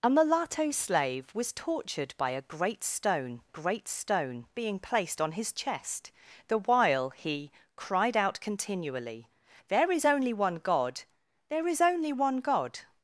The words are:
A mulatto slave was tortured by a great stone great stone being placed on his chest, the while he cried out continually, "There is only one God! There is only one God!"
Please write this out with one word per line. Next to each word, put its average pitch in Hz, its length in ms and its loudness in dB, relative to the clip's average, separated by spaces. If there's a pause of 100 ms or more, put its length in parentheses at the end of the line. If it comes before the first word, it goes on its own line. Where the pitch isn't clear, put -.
A 240 60 4
mulatto 311 600 4
slave 135 640 0
was 240 180 -2
tortured - 640 -4
by 127 140 0
a 131 100 -4
great 175 420 -4
stone 131 640 -2
great 175 420 -4
stone 131 680 -2
being 214 240 -4
placed - 420 -2
on 156 120 0
his 214 200 -4
chest, - 580 -8 (360)
the 220 100 0
while 196 540 4
he 147 400 -6 (240)
cried 214 420 0
out 196 240 0
continually, 135 880 -6 (380)
"There 302 240 2
is 330 120 2
only 277 300 4
one 202 220 0
God! 135 480 0 (460)
There 320 180 -2
is 339 120 -2
only 339 320 2
one 269 280 0
God!" 196 400 -2 (240)